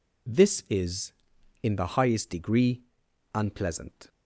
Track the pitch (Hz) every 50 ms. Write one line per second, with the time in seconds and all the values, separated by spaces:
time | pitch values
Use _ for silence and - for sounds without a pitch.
0 | _ _ _ _ _ 120 110 143 196 202 - - - _ 110 95 90 87 90 98
1 | - - _ _ _ _ _ _ - - _ _ - 113 104 95 90 90 - 135
2 | 131 123 113 107 - _ - 85 85 - 110 123 123 123 123 120 - _ _ _
3 | _ _ _ _ _ _ - 107 104 101 - - 101 87 82 - 65 - _ _
4 | - - _ _ _